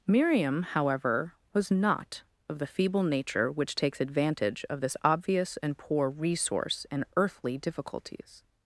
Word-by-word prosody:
Miriam, 220 Hz, -, +4 dB
however, 140 Hz, -1 st, 0 dB, 0.2 s
was 205 Hz, -1 st, +1 dB
not 200 Hz, +2 st, +1 dB, 0.3 s
of 150 Hz, -, -7 dB
the 145 Hz, -, -3 dB
feeble 190 Hz, +4 st, +1 dB
nature 140 Hz, -5 st, +1 dB
which 145 Hz, -2 st, -2 dB
takes 140 Hz, -3 st, 0 dB
advantage 140 Hz, -4 st, 0 dB
of 145 Hz, -2 st, -5 dB
this 130 Hz, 0 st, -2 dB
obvious 180 Hz, +3 st, +2 dB
and 145 Hz, -2 st, -3 dB
poor 145 Hz, -3 st, 0 dB
resource 160 Hz, +4 st, -1 dB
in 140 Hz, -1 st, -2 dB
earthly 180 Hz, -9 st, 0 dB
difficulties. 145 Hz, 0 st, -9 dB
150 Hz, 140 wpm, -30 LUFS, 140-185 Hz, 0.3 s, Miriam